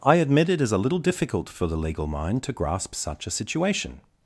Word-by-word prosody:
I 140 +4 +8
admit 160 +1 +5
it 180 -5 +2
is 130 -5 +2
a 95 - +3
little 130 - +1
difficult 180 -1 -1
for 90 - -3
the 80 0 -3
legal 80 -1 -4
mind 80 - -2
to - - -4
grasp - - -3
such - - -5
a - - -6
situation." 190 +5 -1
140 Hz, 225 wpm, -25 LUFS, -, -, I